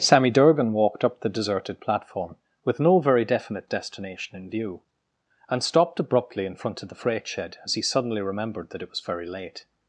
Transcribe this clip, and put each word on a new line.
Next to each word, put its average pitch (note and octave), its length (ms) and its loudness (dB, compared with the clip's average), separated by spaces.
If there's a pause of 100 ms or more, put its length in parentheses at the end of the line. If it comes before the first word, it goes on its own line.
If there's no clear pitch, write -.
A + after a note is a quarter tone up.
Sammy C3 300 6
Durgan C3+ 420 6
walked G#2+ 300 2
up B2 160 0
the A2+ 100 -4
deserted G2+ 500 -4
platform F#2+ 560 -6 (300)
with B2 140 -2
no E3+ 180 6
very C#3 260 4
definite G#2 460 -2
destination F#2+ 640 -8
in F#2 140 -14
view, G#2+ 320 -6 (680)
and B2+ 160 -2
stopped - 360 2
abruptly A#2 480 0
in F#2 80 -8
front G#2 260 -6
of G2 80 -12
the F#2 60 -14
freight A2+ 320 -4
shed F2 360 -8
as - 120 -6
he A2 80 -4
suddenly A#2+ 360 -2
remembered G#2 520 -6
that F2+ 100 -10
it F2+ 100 -12
was - 120 -10
very F2 240 -6
late. F#2 400 -12 (240)